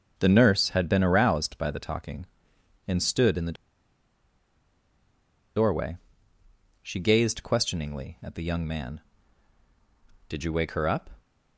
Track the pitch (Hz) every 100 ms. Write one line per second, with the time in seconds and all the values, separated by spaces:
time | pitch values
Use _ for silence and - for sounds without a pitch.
0 | _ _ 95 101 123 98 - 92 82 98
1 | 92 92 120 78 - - 76 71 - 76
2 | - 73 85 _ _ _ _ _ - 90
3 | - - 120 85 85 82 _ _ _ _
4 | _ _ _ _ _ _ _ _ _ _
5 | _ _ _ _ _ 104 110 76 76 85
6 | _ _ _ _ - _ _ _ - 98
7 | 90 110 117 - - 117 - 87 73 73
8 | 69 - - - 85 85 80 78 64 78
9 | _ _ _ _ _ _ _ _ _ _
10 | _ - _ 78 82 80 82 - 78 127
11 | - - _ _ _